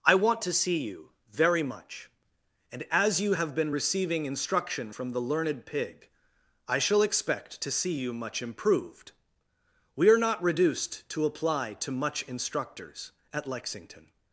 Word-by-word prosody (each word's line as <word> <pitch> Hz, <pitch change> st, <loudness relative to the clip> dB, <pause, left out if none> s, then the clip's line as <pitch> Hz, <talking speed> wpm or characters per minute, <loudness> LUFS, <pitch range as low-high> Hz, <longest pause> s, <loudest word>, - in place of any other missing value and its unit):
I -, -, +9 dB
want 225 Hz, +4 st, +3 dB
to 180 Hz, -4 st, -2 dB
see 175 Hz, 0 st, +3 dB
you 100 Hz, -, -9 dB, 0.2 s
very 170 Hz, +1 st, +4 dB
much, 130 Hz, -4 st, -9 dB, 0.6 s
and -, -, -9 dB
as 200 Hz, -2 st, +4 dB
you 205 Hz, -1 st, +2 dB
have 170 Hz, -6 st, 0 dB
been 155 Hz, -1 st, -1 dB
receiving 165 Hz, +1 st, 0 dB
instruction 140 Hz, -, -2 dB
from 125 Hz, +4 st, -7 dB
the 125 Hz, -, -2 dB
learned 150 Hz, +1 st, -2 dB
pig, -, -, -6 dB, 0.6 s
I 125 Hz, +2 st, +1 dB
shall 210 Hz, +7 st, +5 dB
expect 210 Hz, -1 st, 0 dB
to -, -, -3 dB
see 180 Hz, -, +1 dB
you 130 Hz, -5 st, -3 dB
much 115 Hz, 0 st, -5 dB
improved. 355 Hz, -, -1 dB, 0.8 s
We -, -, +7 dB
are 225 Hz, -, +9 dB
not 225 Hz, -4 st, +1 dB
reduced 175 Hz, 0 st, +1 dB
to 155 Hz, -, -2 dB
apply 150 Hz, -6 st, -2 dB
to 135 Hz, -, -5 dB
much 145 Hz, +3 st, -2 dB
instructors 125 Hz, -2 st, -6 dB, 0.2 s
at -, -, -5 dB
Lexington. -, -, -8 dB
160 Hz, 155 wpm, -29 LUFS, 130-185 Hz, 0.8 s, I